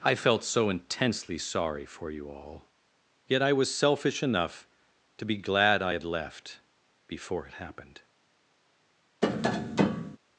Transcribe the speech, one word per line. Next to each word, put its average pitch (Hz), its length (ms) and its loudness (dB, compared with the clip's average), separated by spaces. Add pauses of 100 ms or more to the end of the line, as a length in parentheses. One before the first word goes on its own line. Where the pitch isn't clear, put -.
I 131 120 4
felt 117 280 2
so 110 280 2
intensely 95 680 -2
sorry 78 480 -4
for - 240 -12
you 76 180 -10
all, 71 380 -14 (640)
yet 131 160 2
I 143 100 4
was 135 200 2
selfish 143 500 2
enough 95 440 0 (500)
to - 80 -10
be 107 120 -2
glad 98 460 4
I 90 100 0
had 85 140 -4
left 82 540 -6 (480)
before 85 400 -6
it - 80 -18
happened. - 460 -16 (2250)